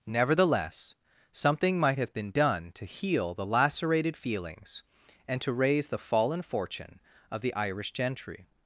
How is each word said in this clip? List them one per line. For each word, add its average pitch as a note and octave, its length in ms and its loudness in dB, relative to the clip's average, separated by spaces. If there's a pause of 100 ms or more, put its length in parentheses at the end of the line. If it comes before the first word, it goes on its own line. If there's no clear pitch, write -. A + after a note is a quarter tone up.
Nevertheless B2 880 2 (360)
something F3+ 480 2
might C#3 180 4
have B2+ 160 -2
been G#2 180 -6
done F#2 420 2
to - 120 -10
heal A2 480 -2
the F#2+ 120 -4
lacerated D#3 720 2
feelings F2+ 680 -6 (440)
and C3 140 -2
to C3 120 -2
raise C#3 340 2
the A2+ 100 -4
fallen A#2+ 440 0
fortune - 580 -8 (300)
of A2+ 120 -6
the B2 120 -2
Irish G#2 380 -4
gentry. B2 560 -6 (180)